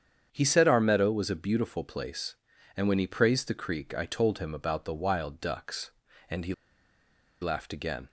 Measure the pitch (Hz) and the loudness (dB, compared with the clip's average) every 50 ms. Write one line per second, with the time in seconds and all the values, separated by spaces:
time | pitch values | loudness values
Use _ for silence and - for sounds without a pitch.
0 | _ _ _ _ _ _ _ - 143 135 - 170 165 160 131 120 110 110 107 98 | _ _ _ _ _ _ _ 0 0 4 6 6 6 8 6 6 6 6 6 6
1 | 101 104 113 107 95 95 95 82 85 98 110 113 113 - - - 78 - - - | 4 2 2 0 -2 -2 -4 -4 -2 0 0 0 0 -2 -4 -8 -8 -6 -8 -8
2 | 65 64 - - - - - _ _ _ _ _ - - _ - 98 101 98 95 | -8 -6 -8 -10 -12 -12 -14 _ _ _ _ _ -20 -14 _ -2 0 2 2 2
3 | 92 - - - 120 113 127 131 - - 85 - - - 87 76 - - - - | 0 -2 2 4 4 4 4 2 -2 -4 -6 -6 -4 -6 -6 -6 -6 -8 -6 -6
4 | 85 - - - 117 110 98 - 95 78 76 73 - - 78 78 - - 80 78 | -6 -6 0 2 2 2 2 -2 -6 -6 -6 -4 -4 -4 -4 -4 -4 -8 -6 -4
5 | 87 98 95 87 78 73 71 76 - 87 64 - - - - - - - _ _ | -2 -2 0 0 -2 -6 -8 -8 -6 -6 -6 -6 -8 -12 -12 -12 -12 -14 _ _
6 | _ _ _ - - _ - 90 82 87 92 _ _ _ _ _ _ _ _ _ | _ _ _ -20 -10 _ -6 -6 -4 -6 -6 _ _ _ _ _ _ _ _ _
7 | _ _ _ _ _ _ _ _ 90 82 78 78 - - - 73 - 82 71 62 | _ _ _ _ _ _ _ _ -4 -4 -4 -4 -6 -10 -10 -6 -6 -6 -6 -6
8 | 65 - | -8 -14